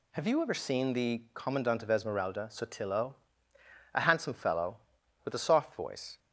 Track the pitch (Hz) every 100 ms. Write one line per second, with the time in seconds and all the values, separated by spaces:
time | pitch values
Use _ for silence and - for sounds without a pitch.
0 | _ - 160 294 302 180 - 127 131 123
1 | 120 117 - - - 139 120 113 107 110
2 | 110 101 95 101 110 - 117 - 101 101
3 | 127 - _ _ _ _ - - - -
4 | 165 165 - 123 98 82 87 107 _ _
5 | _ _ - 123 - 160 - - - -
6 | - - _